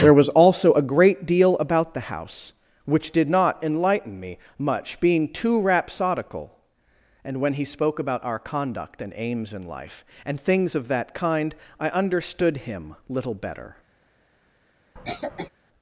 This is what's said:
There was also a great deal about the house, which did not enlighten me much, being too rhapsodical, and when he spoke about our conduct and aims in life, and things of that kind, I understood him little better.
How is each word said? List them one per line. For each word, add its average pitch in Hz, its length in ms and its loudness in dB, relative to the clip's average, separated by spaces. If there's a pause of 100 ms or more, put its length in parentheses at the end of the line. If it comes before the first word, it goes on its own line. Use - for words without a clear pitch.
There 147 140 10
was 139 140 6
also 175 440 6
a 147 80 6
great 160 460 4
deal 180 320 4
about 165 340 -2
the 123 160 -10
house, - 440 -12 (320)
which 147 260 0
did 160 180 2
not 175 340 2
enlighten 160 560 -2
me 92 200 -12 (180)
much, 135 420 -4
being 170 280 2
too 233 340 0
rhapsodical, 175 920 -2 (720)
and 131 160 -8
when 139 140 0
he 143 120 -4
spoke 151 340 -2
about 131 260 -4
our 113 140 -4
conduct 123 600 -8
and 101 160 -10
aims 113 380 -6
in 92 140 -12
life, 71 360 -14 (220)
and 143 140 -6
things 185 340 0
of 131 140 -4
that 123 260 -2
kind, 156 400 -2 (260)
I 151 120 -2
understood 175 760 -2
him 82 300 -10 (120)
little 127 280 -6
better. 80 400 -12 (2000)